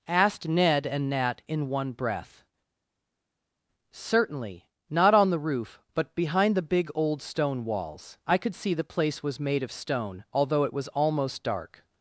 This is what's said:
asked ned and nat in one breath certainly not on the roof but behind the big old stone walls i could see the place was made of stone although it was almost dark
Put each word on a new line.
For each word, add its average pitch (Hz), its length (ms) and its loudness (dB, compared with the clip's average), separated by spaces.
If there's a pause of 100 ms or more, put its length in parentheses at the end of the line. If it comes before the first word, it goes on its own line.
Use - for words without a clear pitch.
asked 180 400 2
ned 160 400 4
and 139 240 -2
nat 127 360 -2
in 151 220 -2
one 135 220 -2
breath 113 500 -6 (1500)
certainly 131 760 -2 (220)
not 175 240 4
on 202 160 8
the 170 100 0
roof 143 400 -4 (160)
but 160 200 -2
behind 185 400 2
the 170 160 -2
big 180 220 0
old 151 280 -2
stone 139 420 -2
walls 95 540 -6 (100)
i 180 100 4
could 190 180 -2
see 196 180 -2
the 160 100 -2
place 151 400 -2
was 135 160 -4
made 139 240 0
of 117 80 -8
stone 107 640 -6
although 143 320 2
it 120 80 -6
was 135 160 -6
almost 147 540 -2
dark 95 420 -6 (160)